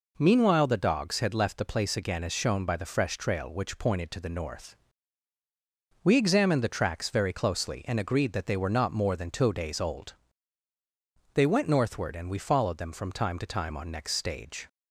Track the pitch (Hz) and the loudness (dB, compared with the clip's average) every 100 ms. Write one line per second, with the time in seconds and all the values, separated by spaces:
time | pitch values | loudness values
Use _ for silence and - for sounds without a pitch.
0 | _ - 147 247 226 165 143 113 98 78 | _ 2 4 6 6 6 4 4 2 0
1 | 73 - 107 110 101 - 104 113 101 - | -2 -2 0 2 0 0 -4 -2 -2 -2
2 | 98 87 90 - 127 98 90 85 92 - | -2 -4 -4 -2 0 0 0 -4 -2 -2
3 | 92 - - 85 64 82 95 - 131 92 | -2 -2 -2 -2 -4 -6 -6 -2 0 0
4 | 85 90 87 85 76 58 - - _ _ | -4 -8 -6 -6 -6 -10 -18 -20 _ _
5 | _ _ _ _ _ _ _ _ _ _ | _ _ _ _ _ _ _ _ _ _
6 | 170 269 202 196 196 151 113 - 98 80 | 4 4 6 4 4 2 0 0 0 0
7 | - 117 98 - 110 87 - 78 - 117 | -2 0 0 0 0 0 -6 -8 -4 -2
8 | 98 135 135 98 92 98 95 117 113 107 | 2 2 2 -2 -2 0 2 2 0 2
9 | 101 90 87 - 127 87 78 73 87 69 | 0 0 -4 2 0 2 -6 -4 -4 -4
10 | - - _ _ _ _ _ _ _ _ | -12 -20 _ _ _ _ _ _ _ _
11 | _ _ _ - 143 135 - 143 117 - | _ _ _ 2 4 2 2 2 2 -2
12 | 85 85 87 95 - 143 104 82 82 - | -8 -6 -6 -6 0 0 2 -2 -8 -6
13 | 95 - 98 85 - - 80 76 82 78 | -8 -2 -4 -4 -6 -6 -6 -8 -8 -10
14 | - - 90 73 - - - _ _ | -6 -4 -4 -8 -12 -16 -16 _ _